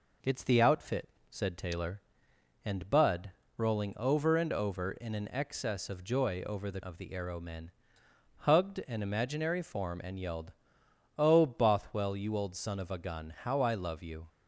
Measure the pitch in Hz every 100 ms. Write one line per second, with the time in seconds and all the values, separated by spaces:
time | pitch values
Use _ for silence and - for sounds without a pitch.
0 | _ _ 131 127 - 117 120 156 - 101
1 | - _ _ - 98 87 90 85 85 98
2 | _ _ _ _ _ _ 107 98 92 147
3 | 135 87 98 - _ - 113 107 104 -
4 | 123 147 156 160 165 87 104 92 92 -
5 | 117 107 104 131 147 - 120 98 - 92
6 | 92 127 123 90 - 104 101 92 92 85
7 | 85 92 90 87 85 82 82 _ _ _
8 | _ _ _ _ - 160 196 196 - 113
9 | 101 104 127 151 160 180 170 104 90 90
10 | 90 95 90 82 82 - _ _ _ _
11 | _ - 151 165 151 120 113 101 - 107
12 | 101 101 104 107 98 92 - 98 90 92
13 | 87 80 80 80 123 139 120 110 90 80
14 | 85 80 82 _